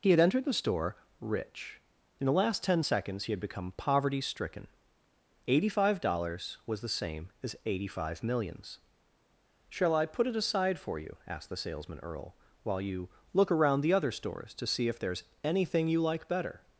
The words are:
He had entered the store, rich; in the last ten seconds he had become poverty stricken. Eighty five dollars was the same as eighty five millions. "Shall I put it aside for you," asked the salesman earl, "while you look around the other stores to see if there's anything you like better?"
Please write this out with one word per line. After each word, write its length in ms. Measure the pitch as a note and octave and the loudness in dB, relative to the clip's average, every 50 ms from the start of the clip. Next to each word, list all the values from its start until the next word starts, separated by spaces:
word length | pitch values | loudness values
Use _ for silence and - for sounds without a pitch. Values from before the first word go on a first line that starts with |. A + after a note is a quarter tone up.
He 80 | - G3 | 6 6
had 100 | F3 D#3+ | 8 8
entered 260 | E3 F#3 A#3+ B3+ B3+ | 8 6 4 2 0
the 80 | D4 A#3 | 0 -2
store, 440 | - - B2 F#2 E2 D#2+ F2+ - - _ _ _ _ | 0 0 0 0 2 0 -2 -4 -6 _ _ _ _
rich; 600 | A2+ A2 G#2+ F#2 - - - - - - - - _ _ _ _ _ _ _ _ | -4 -2 -2 -2 -2 -6 -12 -14 -14 -14 -16 -18 _ _ _ _ _ _ _ _
in 60 | C#3 | 0
the 60 | C3+ | 2
last 320 | C#3+ F3+ G#3 B3 G3+ - - | 4 4 2 2 0 -2 0
ten 180 | - F3+ E3+ | 2 2 2
seconds 460 | D3+ - - G2+ - - F#2+ G2 - | 2 2 0 0 0 -2 -6 -4 -2
he 80 | - G#2+ | -2 -2
had 80 | F#2 | -2
become 320 | G2 G2 - G2+ F2+ F2+ - | -2 -6 -6 -6 -6 -6 -8
poverty 480 | - - D3 C#3 C#3 C3+ C#3 C3+ C#3 | -4 0 2 2 2 2 0 -2 -2
stricken. 480 | C3 - - - - D#2 - - - - _ _ _ _ _ _ _ _ _ _ _ _ _ _ _ | -6 -6 -6 -6 -6 -6 -6 -12 -14 -16 _ _ _ _ _ _ _ _ _ _ _ _ _ _ _
Eighty 220 | - B2+ D3+ F#3+ G#3+ | 2 2 2 2 2
five 320 | - G#3 G3 G3+ G#3 F3 | 0 2 2 2 2 2
dollars 580 | - G#2 F2 F2 E2+ E2+ E2+ - - - - - _ | 0 0 0 0 -2 -2 -4 -6 -8 -12 -14 -12 _
was 140 | - A2 G2 | -6 -6 -4
the 80 | - A2 | -4 -6
same 420 | - - G#2+ E2+ D#2 D#2 E2+ F#2 _ _ | -4 -4 -4 -4 -4 -6 -8 -12 _ _
as 140 | - - - - _ | -8 -8 -8 -6 _
eighty 220 | A2+ G2 F#2 G2+ | -2 -2 -2 -2
five 360 | F#2 - F#2 D#2+ D#2+ E2+ - - | -4 -4 -4 -4 -4 -4 -4 -2
millions. 540 | A2+ B2 B2 G#2 E2+ E2 - - - - - _ _ _ _ _ _ _ _ _ _ _ _ _ _ _ _ _ _ | -2 -2 -2 -2 -4 -8 -12 -14 -16 -18 -18 _ _ _ _ _ _ _ _ _ _ _ _ _ _ _ _ _ _
"Shall 240 | - - F#3 E3 D#3+ | -2 2 2 4 4
I 100 | D#3 D#3 | 4 2
put 220 | D#3 - - A#3 | 0 2 0 0
it 100 | B3+ A3+ | 2 2
aside 420 | A3 G#3 - - G3 F#3 F#3+ F#3 - | 0 -2 0 0 2 2 2 0 -2
for 200 | - - E2+ D#2 | -4 -6 -4 -4
you," 180 | D#2 - - - - | -6 -8 -12 -14 -10
asked 240 | - E2+ D#2 - - | -8 -8 -8 -6 -8
the 80 | F#2+ | -8
salesman 400 | - - F#2 D#2 D2 D2+ - E2+ - | -6 -4 -4 -6 -6 -6 -10 -10 -10
earl, 360 | - E2+ D#2+ C#2+ - - - _ - _ _ _ | -8 -8 -8 -8 -10 -12 -16 _ -20 _ _ _
"while 180 | _ A2 G2 F#2+ | _ -4 -2 -2
you 300 | G2 G2 F#2+ F#2 F2+ - - - _ _ - | -2 -4 -4 -4 -6 -8 -12 -20 _ _ 4
look 180 | F3+ G3 F#3 | 4 4 6
around 300 | F3 D#3 D#3 C#3+ C#3 C#3 | 6 4 6 6 6 4
the 140 | C#3+ D#3+ F#3 | 4 4 2
other 180 | G3 D#3 B2+ | 2 2 0
stores 420 | - - - G2+ - - - - - | -4 -4 -6 -6 -6 -6 -10 -12 -10
to 120 | - A#2+ | -6 -4
see 220 | A#2+ - - A#2+ A#2 | -2 0 0 0 0
if 100 | A2 - | 0 -2
there's 240 | - F#2 F2+ - - _ _ _ - | -4 -4 -4 -4 -8 _ _ _ -4
anything 420 | D3 E3+ F#3+ F#3 - - E3 D#3+ | 0 0 0 0 2 2 2 2
you 140 | D#3+ D#3+ E3 | 4 2 2
like 260 | D#3+ D#3+ D#3+ D#3+ - | 2 0 -2 -4 -4
better?" 360 | - F3 F#3 D#3+ - - - _ _ _ | -2 -2 -2 -2 -6 -8 -12 _ _ _